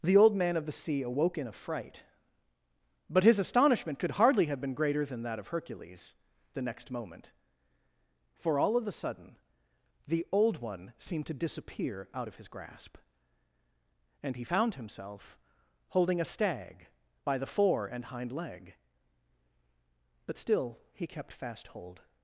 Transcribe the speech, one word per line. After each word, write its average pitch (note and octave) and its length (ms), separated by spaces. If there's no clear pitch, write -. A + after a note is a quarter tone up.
The F#3 140
Old G#3 180
Man F3 220
of D3+ 80
the D3+ 60
Sea C#3+ 320
awoke C#3 340
in C#3+ 80
a A2+ 60
fright - 520
But F3 160
his G#3 140
astonishment A#3 640
could F3 120
hardly G#3+ 360
have C#3+ 120
been C3 140
greater D3 320
than B2 160
that A#2 160
of G#2 120
Hercules F#2 680
the C3+ 80
next B2 280
moment. G#2+ 440
For, D3+ 260
all G3+ 180
of A3+ 100
a G3+ 40
sudden, G2 460
the E3 240
Old G#3 280
One G#2 400
seemed D#3 280
to D#3+ 60
disappear C3 840
out B2 140
of G#2 80
his G2+ 140
grasp, - 480
and C3 140
he A#2+ 160
found G#3+ 220
himself G#2 640
holding F3 320
a D#3+ 40
stag G#2+ 640
by C#3 140
the C3 100
fore D3+ 400
and A#2+ 180
hind B2 280
leg! B2+ 420
But - 120
still C#3 400
he - 140
kept - 240
fast - 380
hold. F2+ 320